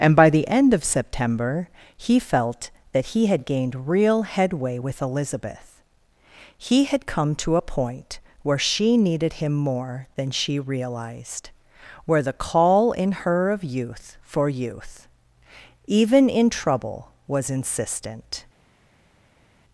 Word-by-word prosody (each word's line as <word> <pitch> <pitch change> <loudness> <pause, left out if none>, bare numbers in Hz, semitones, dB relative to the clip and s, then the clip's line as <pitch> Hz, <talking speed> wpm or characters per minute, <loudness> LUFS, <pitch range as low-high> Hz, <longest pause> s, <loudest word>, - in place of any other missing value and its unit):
And 155 0 +6
by 160 0 +9
the 155 -1 +2
end 260 +3 +5
of 185 -9 +2
September 125 +6 -2 0.3
he 245 +1 +2
felt 120 - -2 0.2
that 130 -1 -2
he 225 0 +3
had 175 -10 0
gained 130 -1 -4
real 215 +6 +3
headway 180 -11 -2
with 135 +2 -7
Elizabeth. 135 +1 -6 0.8
He 265 +3 +3
had 280 -2 -2
come 150 -1 -1
to 165 +3 0
a 175 - +4
point 130 -7 -7 0.2
where 145 -1 0
she 225 - +3
needed 165 -5 +1
him 150 -2 -3
more 130 -2 -4
than 135 0 -5
she 145 +2 -1
realized, 125 -3 -8 0.6
where 160 -1 +3
the 135 -2 -4
call 190 +8 +4
in 190 +2 -1
her 180 +2 +1
of 205 -4 -3
youth 125 -4 -8
for 145 -3 -1
youth, 125 -6 -10 0.8
even 230 +5 +5
in 235 -1 +3
trouble, - - -3 0.2
was 140 -1 -2
insistent. 130 -2 -5
150 Hz, 135 wpm, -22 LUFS, 130-195 Hz, 0.8 s, by